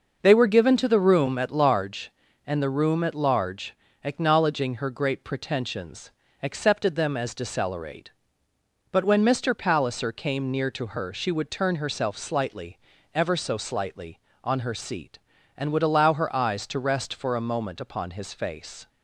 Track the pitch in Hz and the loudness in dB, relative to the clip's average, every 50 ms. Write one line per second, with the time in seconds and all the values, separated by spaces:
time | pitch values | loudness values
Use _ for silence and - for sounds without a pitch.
0 | _ _ _ _ - 190 208 226 240 208 208 226 226 262 262 - - 240 226 208 | _ _ _ _ 6 8 8 8 8 6 6 6 6 6 4 4 4 2 2 4
1 | 185 190 185 170 143 131 131 123 127 - 135 151 147 139 120 101 95 101 104 - | 6 6 6 6 4 2 0 -2 -4 -2 2 4 4 4 4 4 0 -4 -8 -12
2 | - - _ _ _ _ _ _ _ - 147 147 139 139 135 143 151 156 160 165 | -14 -14 _ _ _ _ _ _ _ -4 -2 0 0 0 0 2 2 2 2 0
3 | 170 165 139 151 147 139 127 110 95 92 95 101 - - - _ _ _ _ _ | -2 -2 -2 0 2 2 2 2 0 -2 -6 -10 -14 -16 -16 _ _ _ _ _
4 | - 143 139 - 165 156 156 160 160 156 143 - 139 127 123 110 139 135 120 - | -8 -8 -4 0 4 4 6 6 4 2 0 0 -4 -4 -2 -4 -6 -6 -4 -2
5 | 143 135 131 - _ - 143 135 - - 160 135 123 - - 107 87 80 - - | -2 -2 -2 -2 _ -8 -8 -8 -4 -4 -4 -4 -2 -4 -6 -8 -10 -10 -14 -18
6 | - - _ _ _ _ _ _ - 143 - - - 214 208 - - 190 147 160 | -20 -20 _ _ _ _ _ _ -8 -8 -8 0 2 2 2 2 0 -2 0 0
7 | 160 147 143 123 120 120 - - 123 - - - 101 92 92 85 80 76 67 - | -2 -2 -2 -2 -4 -6 -6 -8 -8 -6 -2 -2 -2 -2 -4 -6 -8 -10 -12 -14
8 | _ - _ _ _ _ _ _ _ _ _ _ _ _ _ _ _ _ - 190 | _ -20 _ _ _ _ _ _ _ _ _ _ _ _ _ _ _ _ 0 0
9 | 185 196 208 208 214 233 254 - - 269 233 - - 190 165 151 135 120 - - | 4 4 4 4 6 4 2 2 0 -2 -4 0 2 2 2 4 2 0 -2 -4
10 | 131 113 - - - 147 135 135 135 131 131 135 135 135 _ - 127 107 - - | -6 -6 -6 -4 -4 -4 -2 -2 -2 -2 -2 -2 -2 -2 _ -6 -8 -6 -6 -8
11 | 95 90 98 - - 185 175 156 151 _ - - 190 185 180 147 151 139 - - | -8 -8 -8 -4 -4 -2 -2 -2 -4 _ -4 -2 -2 0 0 -2 -4 -6 -4 -2
12 | 127 107 - - - - 165 143 135 - - 104 87 85 - _ _ _ _ _ | -2 -4 -2 -6 -8 -2 -2 -2 -2 -2 -6 -10 -12 -12 -14 _ _ _ _ _
13 | _ _ _ 151 165 165 180 160 - - 117 104 - - 123 104 98 95 - 95 | _ _ _ -2 0 0 0 -2 0 -2 -4 -4 -4 -4 -4 -4 -4 -4 -8 -12
14 | 90 82 80 _ _ _ _ _ - 117 131 131 117 123 110 - - - 120 90 | -14 -14 -14 _ _ _ _ _ -4 -4 -2 -2 -2 -6 -6 -8 -8 -8 -8 -10
15 | 73 _ - - _ _ _ _ _ _ _ - 139 147 147 156 160 156 156 151 | -10 _ -20 -20 _ _ _ _ _ _ _ -8 -6 -2 0 0 0 2 4 4
16 | 151 160 156 139 165 - - 131 127 113 104 104 - - - 139 123 135 135 131 | 4 4 4 2 -2 -2 -2 -2 0 0 -2 -4 -6 -6 -6 -4 0 0 -2 -2
17 | - - - - - 131 123 117 117 117 117 120 113 98 87 - - _ - 107 | -4 -10 -12 -6 -4 -2 -2 -2 -2 -2 -2 -2 -4 -6 -8 -10 -12 _ -6 -8
18 | 87 87 87 104 98 - - - - 92 78 78 - - - - - _ _ _ | -8 -6 -8 -10 -10 -12 -8 -6 -6 -6 -6 -10 -14 -18 -18 -18 -20 _ _ _